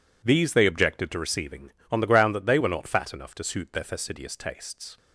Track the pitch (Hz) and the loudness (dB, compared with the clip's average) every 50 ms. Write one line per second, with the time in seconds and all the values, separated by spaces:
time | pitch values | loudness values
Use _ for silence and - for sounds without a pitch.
0 | _ _ _ _ _ 113 139 165 170 147 - 120 104 95 82 82 92 80 - - | _ _ _ _ _ 4 4 4 4 2 4 4 4 4 4 4 2 2 2 -4
1 | 95 80 - 85 80 - - - 78 71 - 67 69 - _ _ _ _ 120 113 | -8 -6 -4 -6 -6 -4 -6 -6 -6 -10 -14 -16 -18 -20 _ _ _ _ -2 -2
2 | 110 104 117 113 107 107 101 101 95 107 131 151 127 95 90 76 - - - 101 | 2 6 6 6 6 6 2 -2 0 0 2 2 2 0 -2 -4 -4 -2 -2 -2
3 | 87 - - 67 67 - - - 82 - - 101 82 _ - - 76 - 92 85 | -2 -4 -12 -14 -16 -16 -12 -10 -10 -8 -6 -8 -8 _ -8 -10 -8 -6 -8 -10
4 | - - - 69 65 - - _ - - - - - - - _ - - - _ | -8 -10 -10 -12 -10 -14 -14 _ -10 -10 -10 -10 -16 -18 -16 _ -16 -18 -18 _
5 | _ _ | _ _